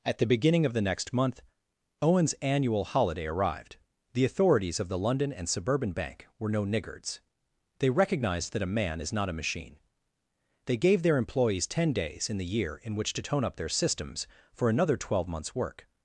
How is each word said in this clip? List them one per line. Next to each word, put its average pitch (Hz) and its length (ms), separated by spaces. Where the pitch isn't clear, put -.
At - 140
the 127 80
beginning 151 400
of 120 80
the 117 80
next 95 320
month 127 300
Owen's 165 400
annual 135 440
holiday 87 420
arrived. 82 500
The 127 120
authorities 120 540
of 92 100
the 92 80
London 131 340
and 90 160
Suburban 123 460
Bank 80 320
were 110 100
no 107 160
niggards. - 540
They 135 140
recognized 123 600
that 101 100
a 92 120
man 87 240
is 76 140
not 101 160
a 80 140
machine. 73 340
They 127 100
gave 175 260
their 160 140
employees 113 500
ten 165 260
days 87 360
in 107 80
the 95 80
year 87 400
in 110 100
which 104 200
to 110 100
tone 139 240
up 90 100
their 80 140
systems - 580
for 123 140
another 131 300
twelve 90 320
months' 80 260
work. 98 320